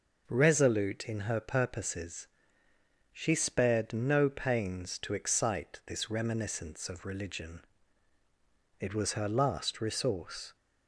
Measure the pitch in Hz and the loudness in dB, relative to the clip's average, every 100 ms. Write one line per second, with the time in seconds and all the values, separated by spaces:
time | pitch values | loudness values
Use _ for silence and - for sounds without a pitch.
0 | _ _ _ 123 156 143 135 107 101 - | _ _ _ 4 6 8 6 6 0 -4
1 | - 107 101 113 - 131 123 - - 87 | -6 -4 -2 -2 0 0 2 -2 -6 -6
2 | 85 - - _ _ _ _ _ _ _ | -8 -12 -18 _ _ _ _ _ _ _
3 | _ - - 160 - - 123 113 110 110 | _ -4 0 0 0 4 4 4 2 -2
4 | 127 147 143 139 135 120 95 92 87 - | 2 4 4 2 0 0 0 -4 -8 -8
5 | - 101 - - 120 92 - - - - | -4 -4 0 0 2 0 -6 -16 -12 -8
6 | - 110 113 113 101 - 78 78 - 90 | -4 -2 0 -2 -4 -6 -8 -10 -10 -8
7 | 98 98 101 - 82 85 - _ _ _ | -8 -8 -6 -8 -10 -14 -18 _ _ _
8 | _ _ _ _ _ _ _ _ 98 107 | _ _ _ _ _ _ _ _ -4 -2
9 | 101 - 104 113 139 80 - - 110 - | -2 -2 0 2 2 0 -6 -4 -4 0
10 | 131 95 76 - - _ _ _ | -2 -2 -6 -12 -14 _ _ _